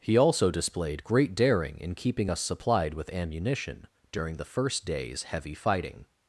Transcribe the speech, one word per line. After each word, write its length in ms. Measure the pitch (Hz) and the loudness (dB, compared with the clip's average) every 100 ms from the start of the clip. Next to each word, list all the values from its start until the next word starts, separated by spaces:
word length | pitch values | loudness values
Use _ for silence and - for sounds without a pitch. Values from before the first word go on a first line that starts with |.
He 160 | - 113 | 4 6
also 320 | 151 - 95 | 6 6 2
displayed 540 | 85 - 95 80 76 | 2 -2 -4 -4 -6
great 320 | - 120 143 | 2 2 2
daring 420 | 95 127 101 73 73 | 4 4 4 0 -6
in 160 | 87 | -8
keeping 380 | 90 123 123 95 | -2 -2 0 0
us 100 | 85 | 0
supplied 540 | - 90 - 113 80 | -2 -2 2 2 2
with 200 | 78 76 | -4 -6
ammunition 720 | 90 85 78 101 139 - - - _ _ | -4 -4 -2 -2 -2 -6 -12 -18 _ _
during 260 | - 82 78 | -6 -4 -6
the 80 | 71 | -4
first 400 | - 131 - - | -2 -2 -2 -4
day's 380 | 73 62 64 | -4 -4 -8
heavy 300 | - 82 78 | -6 -6 -6
fighting. 520 | 76 113 95 76 - - _ | -2 0 0 -2 -12 -20 _